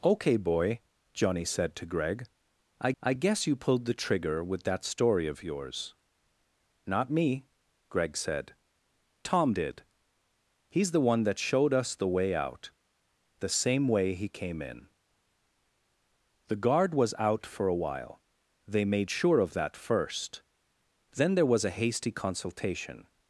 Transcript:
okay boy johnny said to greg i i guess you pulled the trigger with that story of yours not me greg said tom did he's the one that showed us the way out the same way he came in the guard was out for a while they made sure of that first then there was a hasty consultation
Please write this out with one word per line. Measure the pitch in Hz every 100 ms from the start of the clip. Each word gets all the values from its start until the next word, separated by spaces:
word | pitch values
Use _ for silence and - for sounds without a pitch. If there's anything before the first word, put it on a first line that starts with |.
okay | 175 208 160 113
boy | 87 82 90 117 _ _ _
johnny | - 104 90
said | 85 - 85
to | -
greg | 85 87 78 110 123 _ _ _ _ _
i | 127 135
i | 127
guess | 131 185 214 -
you | 135
pulled | - 127 117
the |
trigger | 120 - 98 82 80
with | 87 92
that | - 92
story | - - 120 98 80
of | 71
yours | 87 71 67 - - _ _ _ _ _ _ _ _ _ -
not | 95 127
me | 156 160 131 - _ _ _ _
greg | 92 82 -
said | - 73 - - _ _ _ _ _ _
tom | - 180 147
did | 95 73 - _ _ _ _ _ _ _ _ _
he's | 170 196
the | 160
one | 123 117
that | 107 95
showed | - 131 147
us | 131 123
the | - 95
way | 92 95
out | 82 67 62 - _ _ _ _ _ _ _
the | 95
same | - 123 131 135
way | 104 95
he | 90 101
came | - 92 82
in | 67 60 - _ _ _ _ _ _ _ _ _ _ _ _ _ _ _ _
the | 104
guard | 117 151 185
was | 151 113
out | - 107 110 -
for | - 98
a | 87
while | 80 67 60 - _ _ _ _ -
they | 104
made | 101 101 98
sure | - 175 151
of | 92
that | 92 76
first | - - 110 76 - - - _ _ _ _ _ _ _
then | - 160
there | 185 143
was | 113
a | 98 90
hasty | 117 113 117
consultation | - 98 87 90 - 101 82 - 60 - _